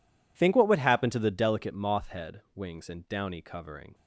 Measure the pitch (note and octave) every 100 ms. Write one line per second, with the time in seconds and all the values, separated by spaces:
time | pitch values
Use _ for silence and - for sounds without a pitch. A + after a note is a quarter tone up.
0 | _ _ _ _ F3 B3+ G#3 F#3+ C3 A#2+
1 | B2 A2+ A2 F#2+ A2 G#2+ - G2 G2+ G2+
2 | - F#2 D#2+ - _ F#2+ F#2 E2 - E2+
3 | - G2+ G2 E2+ - E2+ D#2+ C#2+ C#2 -